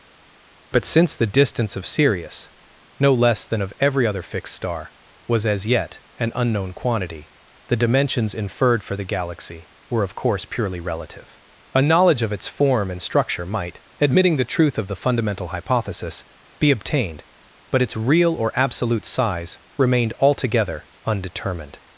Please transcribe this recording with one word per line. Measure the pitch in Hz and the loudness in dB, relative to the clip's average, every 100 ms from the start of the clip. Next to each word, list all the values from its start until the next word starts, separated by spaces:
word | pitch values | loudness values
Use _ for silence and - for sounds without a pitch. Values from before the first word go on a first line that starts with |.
| - - - - - - - | -20 -20 -20 -20 -20 -20 -2
But | 117 - | 0 2
since | 160 170 | 4 4
the | - 110 | 2 2
distance | 131 139 - 110 98 | 4 2 2 -2 0
of | - | 0
Sirius, | - 143 92 78 - - - - - - - | 2 2 0 -4 -6 -6 -12 -20 -20 -20 0
no | 139 | 2
less | 127 120 110 - | 4 4 2 0
than | 107 | -2
of | 98 - | -4 0
every | 143 135 117 | 0 2 0
other | 98 | -2
fixed | 85 98 - - | -6 -6 -4 -4
star, | 92 82 78 - - _ - | -4 -6 -10 -20 -20 _ -2
was | 117 107 | 0 2
as | 104 107 | 0 0
yet | 117 82 - - - | 0 -2 -12 -20 -6
an | 117 | -4
unknown | 123 123 107 95 | 0 0 0 -4
quantity, | - 123 113 90 80 76 - - - - | -6 -4 -2 -4 -10 -16 -20 -20 -20 -4
the | 113 | 0
dimensions | 113 131 139 - 110 | 2 2 2 0 -2
inferred | 107 101 - 127 117 | -2 -6 0 2 2
for | - 101 | -2 -8
the | |
Galaxy | 92 98 87 87 - - - - - | -4 -4 -4 -6 -8 -8 -16 -20 -4
were | 117 | -2
of | 98 - | -2 -2
course | 123 101 - | -2 -2 -4
purely | - 101 90 | -4 -4 -4
relative; | 85 82 80 - - - - - - 135 | -6 -6 -8 -14 -20 -20 -20 -20 -2 0
a | |
knowledge | 143 165 185 131 | 4 6 4 4
of | 110 | 0
its | 101 - | -2 -4
form | - 143 123 98 | 0 2 2 0
and | 90 | -4
structure | - 147 - - 87 | 0 0 0 -6 -4
might | 104 87 - - - | -4 -6 -10 -20 -2
(admitting | 147 170 180 151 | 2 4 4 2
the | 123 | 0
truth | - 156 - | 2 2 0
of | 98 | -6
the | - | -4
fundamental | 131 120 110 98 87 | 0 0 -2 -4 -6
hypothesis) | 87 - 123 107 90 82 - - - - - | -8 -2 -2 0 -4 -2 -4 -6 -20 -20 0
be | 147 | 2
obtained, | 120 - 147 95 78 - - - - - | 2 0 -2 -4 -8 -18 -20 -20 -20 -2
but | 131 | 0
its | 123 110 | 0 0
real | 113 165 170 | 2 4 2
or | 165 113 - | 0 -2 0
absolute | 135 - 120 117 - | 0 0 0 0 2
size | - 113 87 85 - - - | 2 0 -2 -6 -8 -10 0
remained | 127 123 117 - | 2 2 0 2
altogether | 139 147 117 117 92 78 - _ - | 2 2 0 0 0 -6 -12 _ -4
undetermined. | 101 90 - 101 85 73 - _ | -2 -4 -6 -6 -6 -8 -18 _